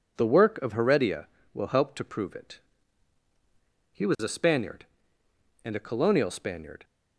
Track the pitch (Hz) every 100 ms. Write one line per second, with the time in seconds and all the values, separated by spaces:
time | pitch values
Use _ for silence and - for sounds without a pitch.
0 | _ - 113 151 214 - 123 104 120 147
1 | 117 76 76 _ _ - 101 131 139 -
2 | - - 92 - - - _ _ _ _
3 | _ _ _ _ _ _ _ _ _ _
4 | 196 147 107 - 170 147 95 - - _
5 | _ _ _ _ _ _ 117 104 - 117
6 | 175 190 98 - 104 87 76 78 - _
7 | _